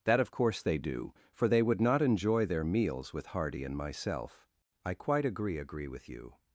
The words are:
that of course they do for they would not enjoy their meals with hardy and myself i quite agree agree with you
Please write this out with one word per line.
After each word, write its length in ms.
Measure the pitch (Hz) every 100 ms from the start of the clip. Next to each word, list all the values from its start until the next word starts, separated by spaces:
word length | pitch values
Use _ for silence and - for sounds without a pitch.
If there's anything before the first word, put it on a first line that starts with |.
that 140 | - 120
of 120 | -
course 300 | - 120 107
they 160 | 95 78
do 360 | 76 60 - _ _
for 160 | - 117
they 140 | 117
would 200 | 113 101
not 200 | 120 143
enjoy 440 | 143 107 104 113 101
their 180 | 82
meals 480 | 80 107 95 65 65
with 160 | 78 -
hardy 380 | 92 78 69 67
and 100 | 71
myself 720 | 73 73 - 73 57 - _ _ _ _
i 80 | -
quite 320 | 92 - 147
agree 320 | 139 98 104 78
agree 320 | 69 76 71
with 220 | 65 -
you 260 | 60 58 _ _